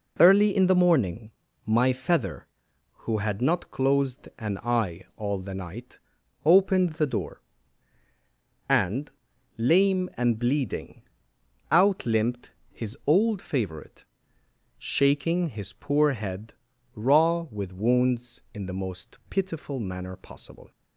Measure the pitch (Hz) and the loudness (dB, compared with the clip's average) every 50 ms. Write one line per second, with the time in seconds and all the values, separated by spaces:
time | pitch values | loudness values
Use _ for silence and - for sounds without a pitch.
0 | _ _ _ - 165 185 196 202 208 214 - - 190 175 185 180 180 180 170 139 | _ _ _ 6 6 6 8 6 4 2 2 2 2 4 4 4 4 4 4 4
1 | 101 90 85 - - 110 _ _ _ _ _ _ _ 107 110 117 123 131 127 - | 2 -2 -4 -8 -12 -16 _ _ _ _ _ _ _ 0 2 2 4 2 0 -2
2 | - - 170 147 110 90 73 - - _ _ _ _ _ _ _ _ _ _ _ | 0 0 0 0 0 -4 -8 -8 -14 _ _ _ _ _ _ _ _ _ _ _
3 | - - 113 104 98 107 101 98 123 147 175 175 - _ - - 135 135 139 139 | -4 -2 -2 0 0 -2 -2 0 0 0 0 -2 -4 _ -6 -2 0 2 2 2
4 | 139 131 - - - - _ - 113 107 101 95 - 117 120 117 107 92 85 - | 0 -2 -4 -10 -14 -18 _ -6 -4 -4 -4 -2 -2 0 0 0 0 -2 -4 -12
5 | - _ _ - 107 101 101 95 92 98 95 95 90 95 95 113 - _ - _ | -16 _ _ -6 -4 -2 -2 -2 -4 -6 -6 -6 -6 -6 -8 -10 -12 _ -20 _
6 | _ _ _ _ _ _ _ _ _ 151 175 196 190 - 190 185 185 170 151 - | _ _ _ _ _ _ _ _ _ 4 4 4 4 4 2 2 2 0 0 -2
7 | 156 135 120 101 80 - - _ _ _ _ _ _ _ _ _ _ _ _ _ | -2 0 0 -4 -4 -4 -10 _ _ _ _ _ _ _ _ _ _ _ _ _
8 | _ _ _ _ _ _ _ _ _ _ _ _ _ - 139 120 98 90 101 131 | _ _ _ _ _ _ _ _ _ _ _ _ _ 0 2 2 2 0 -2 -6
9 | 147 - _ _ _ _ _ _ _ _ _ - 113 127 165 185 196 196 190 185 | -6 -8 _ _ _ _ _ _ _ _ _ -2 0 2 4 4 4 2 0 -2
10 | 185 180 - - 123 120 113 110 120 123 139 151 131 98 90 80 73 - - - | -2 -4 -4 0 0 0 0 2 0 0 0 0 0 -2 -4 -6 -6 -10 -18 -20
11 | _ _ _ _ _ _ _ _ _ _ _ _ _ _ 147 170 196 208 190 - | _ _ _ _ _ _ _ _ _ _ _ _ _ _ 2 2 2 2 0 -2
12 | - 120 110 110 110 120 120 - - - _ _ _ _ _ - 117 107 117 - | -2 0 0 2 2 0 -2 -6 -18 -20 _ _ _ _ _ -8 -6 -6 -6 -4
13 | - - 156 196 226 233 220 180 - - - 131 107 85 80 76 - - _ - | 0 2 2 2 2 0 -2 -4 -6 -4 -2 -2 -2 -2 -6 -10 -12 -14 _ -20
14 | _ _ _ _ _ _ _ _ _ _ _ _ _ _ _ _ - - - - | _ _ _ _ _ _ _ _ _ _ _ _ _ _ _ _ -8 -6 0 2
15 | 143 139 143 143 - 165 170 180 180 151 110 107 98 - - _ - - 147 147 | 4 2 2 2 0 -2 0 0 -2 -2 -4 -6 -6 -6 -10 _ -6 -2 2 2
16 | 151 147 135 101 107 98 92 98 107 - _ _ _ _ _ _ _ _ _ 113 | 2 2 0 -2 -4 -4 -4 -6 -8 -14 _ _ _ _ _ _ _ _ _ -4
17 | 110 127 143 156 165 170 170 170 165 143 110 104 98 90 92 92 104 120 127 123 | 0 2 4 4 4 2 0 -2 -6 -6 -6 -6 -6 -6 -4 -2 0 2 2 4
18 | 127 127 127 117 - - - - _ _ - 104 98 92 92 95 95 95 90 - | 2 0 0 -2 -4 -8 -10 -10 _ _ -10 -8 -6 -6 -4 -4 -4 -4 -6 -8
19 | - _ - _ _ _ - 196 190 - 165 151 - - 143 131 107 95 92 92 | -10 _ -16 _ _ _ -4 -2 -2 -2 -8 -10 -8 -8 -6 -4 -4 -4 -4 -6
20 | 90 92 95 - - - - - - - - - - - _ _ _ _ _ | -6 -8 -10 -12 -12 -16 -14 -12 -12 -14 -14 -16 -18 -20 _ _ _ _ _